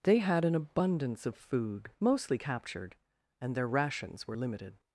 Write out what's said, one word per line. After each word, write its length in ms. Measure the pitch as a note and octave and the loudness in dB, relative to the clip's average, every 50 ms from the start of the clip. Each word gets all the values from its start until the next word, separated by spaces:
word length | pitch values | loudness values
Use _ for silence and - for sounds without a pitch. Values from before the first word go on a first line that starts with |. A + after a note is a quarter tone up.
| - | 6
They 140 | F#3+ G#3 | 6 6
had 280 | A#3 G3+ F#3 F3 E3+ E3 | 6 6 4 2 4 4
an 100 | E3+ E3 | 4 2
abundance 680 | D#3+ D3+ D3+ _ E3 F3+ F#3+ F3+ D#3 C#3 B2 A#2 - - | 2 0 0 _ 0 2 2 2 0 0 -2 -4 -2 -4
of 120 | B2+ A2+ | -6 -6
food, 520 | - - - - B2 A2+ G#2+ G2+ G2+ - - - _ | -6 -6 -2 -2 0 0 -2 -4 -8 -10 -14 -6 _
mostly 380 | G3+ A#3+ C4+ C4 - - C#3 | 2 2 2 2 0 -2 -2
captured, 600 | A2+ - C#3+ C3 A#2 - - - - F#2+ F#2 - _ _ _ _ _ _ _ _ _ | -2 -2 -4 -6 -4 -6 -10 -10 -10 -10 -12 -14 _ _ _ _ _ _ _ _ _
and 140 | B2+ B2 B2+ | -6 -4 -2
their 120 | B2+ B2 | -2 -2
rations 600 | A#2+ B2 C#3 C#3+ D3 - - - F2 E2+ - - | 2 2 2 2 0 -2 -6 -10 -10 -12 -12 -10
were 100 | - A2+ | -8 -6
limited. 420 | A#2 B2+ B2 A2 G2 G2+ G2 G2+ _ _ _ | -4 -4 -4 -4 -6 -10 -12 -16 _ _ _